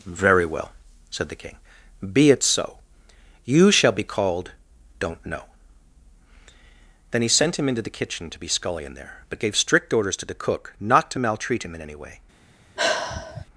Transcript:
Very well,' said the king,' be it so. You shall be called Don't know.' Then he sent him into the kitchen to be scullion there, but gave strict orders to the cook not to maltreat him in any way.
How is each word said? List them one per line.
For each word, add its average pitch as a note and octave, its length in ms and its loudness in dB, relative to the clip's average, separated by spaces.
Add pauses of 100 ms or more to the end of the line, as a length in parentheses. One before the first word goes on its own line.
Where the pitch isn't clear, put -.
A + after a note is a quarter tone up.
Very F2+ 420 4
well,' D#2 240 -8 (400)
said D#2 180 -6
the - 60 -14
king,' - 220 -18 (560)
be C#3+ 180 8
it A#2+ 100 6
so. - 380 -2 (680)
You E3+ 260 6
shall C3+ 200 6
be G#2 120 -4
called F2+ 500 -4 (440)
Don't E2 260 -8
know.' D#2+ 220 -10 (1700)
Then A#2 100 0
he A#2 60 0
sent D#3 320 2
him C#3+ 100 0
into A2+ 140 -2
the - 120 -10
kitchen - 360 -8
to - 80 -18
be E2+ 80 -12
scullion D#2 480 -6
there, - 340 -20
but - 100 -12
gave G#2+ 160 -4
strict - 380 2
orders G2+ 240 0
to - 80 -12
the F#2 80 -12
cook - 460 -6
not B2 320 4
to - 80 -8
maltreat A2+ 480 -4
him E2+ 80 -12
in E2 80 -14
any D2+ 140 -14
way. D2 260 -18 (1300)